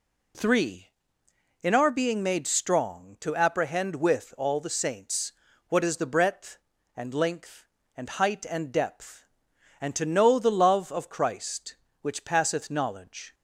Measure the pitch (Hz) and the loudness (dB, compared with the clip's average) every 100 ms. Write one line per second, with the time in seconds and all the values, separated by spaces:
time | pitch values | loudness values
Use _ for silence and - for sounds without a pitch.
0 | _ _ _ - 214 240 135 90 - _ | _ _ _ -4 2 2 2 -6 -20 _
1 | _ _ _ _ _ _ 175 233 302 254 | _ _ _ _ _ _ 2 4 4 2
2 | 254 220 190 180 139 - - 175 113 87 | -2 0 0 -2 -2 -4 2 0 0 -8
3 | 92 104 165 156 165 180 151 170 190 151 | -18 -10 -6 2 2 2 -2 -2 -4 0
4 | 170 131 - - 135 147 160 - 156 104 | 2 2 -2 -4 -2 -2 -4 -4 -4 -6
5 | 95 - - _ _ _ _ 175 170 156 | -8 -6 -6 _ _ _ _ 2 2 -2
6 | 147 151 185 - - - _ _ _ - | -2 2 2 0 -20 -20 _ _ _ -12
7 | 123 135 165 170 - - _ _ _ - | -6 -2 -2 -2 -16 -20 _ _ _ -14
8 | 123 - 196 208 - 165 147 147 120 _ | -12 0 0 0 -6 -6 -2 0 -2 _
9 | - - _ _ _ _ _ _ 143 - | -20 -20 _ _ _ _ _ _ -8 -4
10 | 156 175 226 254 220 202 180 196 180 165 | 0 4 6 6 2 4 4 4 0 -8
11 | - - 131 98 - - - - _ _ | -8 -2 -2 -2 -10 -10 -12 -20 _ _
12 | 147 - - 170 156 151 - 147 127 95 | -8 -8 0 0 2 -4 -4 -4 -4 -6
13 | 92 - - _ | -16 -18 -18 _